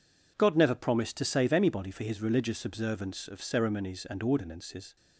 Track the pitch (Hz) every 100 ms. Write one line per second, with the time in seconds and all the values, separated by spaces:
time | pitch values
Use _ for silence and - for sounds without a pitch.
0 | _ _ _ - 208 156 147 123 - 117
1 | 110 - 135 143 127 160 196 98 92 -
2 | 107 101 110 120 117 104 107 98 110 107
3 | 95 90 - 95 - 123 113 104 95 90
4 | - 95 113 139 85 82 - 92 - _
5 | _